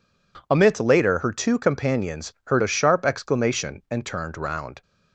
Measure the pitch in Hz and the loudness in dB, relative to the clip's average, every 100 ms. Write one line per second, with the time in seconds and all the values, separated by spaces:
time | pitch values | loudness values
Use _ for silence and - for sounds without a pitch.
0 | _ _ _ - _ 139 208 214 113 156 | _ _ _ -20 _ 4 4 4 4 4
1 | 107 87 123 - - 240 - 143 135 131 | 4 2 -2 -2 -2 2 0 0 -2 -2
2 | 92 80 - _ - 131 107 - 147 180 | -4 -8 -12 _ -2 0 0 2 2 2
3 | 143 135 - 131 117 - 73 71 _ 120 | 0 -4 -4 0 0 -2 -6 -12 _ -8
4 | 117 87 82 82 73 78 65 65 _ _ | -6 -8 -8 -8 -6 -6 -10 -16 _ _
5 | _ | _